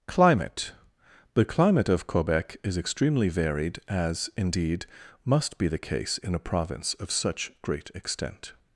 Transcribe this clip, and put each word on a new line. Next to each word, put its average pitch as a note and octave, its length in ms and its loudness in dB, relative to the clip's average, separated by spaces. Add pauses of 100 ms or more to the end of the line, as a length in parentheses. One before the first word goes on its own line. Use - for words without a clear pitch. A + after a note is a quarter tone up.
Climate. - 640 4 (640)
The A2+ 100 6
climate E3+ 420 4
of F2+ 180 2
(Quebec E2 600 0
is F#2 120 -2
extremely B2+ 520 0
varied, D#2+ 580 -2
as, E2+ 480 -2
indeed, F2 500 0 (380)
must C#3 340 0
be F2 120 0
the D#2 80 -2
case - 400 -6
in F2+ 180 -4
a E2 40 -4
province - 560 -4
of G2 140 -12
such - 520 -4
great D2 340 -6
extent. - 560 -8 (240)